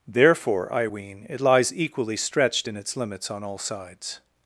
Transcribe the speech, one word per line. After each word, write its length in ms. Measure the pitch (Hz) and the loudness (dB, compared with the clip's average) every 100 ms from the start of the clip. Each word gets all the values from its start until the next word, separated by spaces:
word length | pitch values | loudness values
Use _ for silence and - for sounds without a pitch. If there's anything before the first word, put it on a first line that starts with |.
| - | -2
Therefore, 640 | 113 147 165 - 98 - | 6 6 6 2 0 0
I 140 | - | -2
ween, 420 | 113 104 98 98 117 | -2 -6 -12 -16 -12
it 120 | 135 | 0
lies 340 | 135 131 120 | 6 6 4
equally 420 | 135 160 - 110 107 | -2 -4 -2 -4 -2
stretched 520 | - 151 127 - 120 | -2 2 2 0 -6
in 100 | 104 | -8
its 200 | 95 131 | -8 -6
limits 340 | 113 95 - | -6 -6 -8
on 120 | 104 | -8
all 160 | 104 98 | -8 -8
sides. 640 | - 104 90 95 - - _ _ | -8 -8 -10 -14 -14 -14 _ _